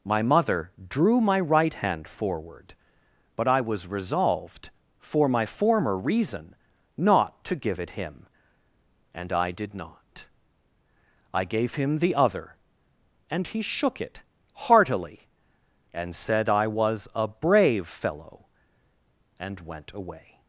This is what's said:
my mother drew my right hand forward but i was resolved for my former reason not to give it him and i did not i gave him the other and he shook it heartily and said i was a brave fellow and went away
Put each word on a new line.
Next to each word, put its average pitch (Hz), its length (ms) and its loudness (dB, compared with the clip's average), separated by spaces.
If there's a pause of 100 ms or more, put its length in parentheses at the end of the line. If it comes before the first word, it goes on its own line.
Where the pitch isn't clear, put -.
my 107 200 2
mother 113 480 2 (180)
drew 220 320 4
my 196 180 2
right 160 340 2
hand 82 340 -4
forward 82 680 -6 (640)
but 113 120 0
i 131 140 4
was 107 260 -4
resolved 95 840 -2 (260)
for 151 320 0
my 120 160 2
former 190 520 0
reason 110 580 -4 (420)
not 170 480 2
to 180 100 -4
give 101 240 -4
it 87 140 -6
him 78 360 -10 (840)
and 90 180 -8
i 90 200 0
did 101 220 -8
not - 540 -16 (1040)
i 95 100 0
gave 113 320 -2
him 147 220 0
the 160 180 0
other 101 400 0 (760)
and 170 180 -4
he 220 140 -6
shook - 380 -4
it - 220 -8 (320)
heartily 123 760 4 (680)
and 87 220 -6
said 110 320 0
i 107 180 2
was 110 480 -2
a 110 140 -2
brave 151 600 2
fellow - 600 -8 (880)
and 95 220 -8
went 80 320 -12
away 87 440 -12 (120)